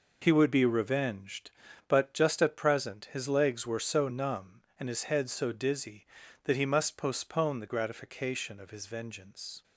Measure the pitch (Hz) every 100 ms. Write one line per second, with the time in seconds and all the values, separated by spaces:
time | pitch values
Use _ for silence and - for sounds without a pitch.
0 | _ _ 175 156 151 135 127 117 104 139
1 | 131 101 98 - - _ - - _ 139
2 | 135 - 156 - 151 - 151 143 123 101
3 | - 139 131 139 147 117 120 113 - 156
4 | 139 127 139 110 95 98 _ _ 127 117
5 | - 151 127 - 123 107 131 139 110 104
6 | _ - - - - 131 139 147 - -
7 | 139 127 - 165 156 131 104 117 110 113
8 | - - 131 127 - 101 95 107 - 113
9 | 117 98 95 - - - _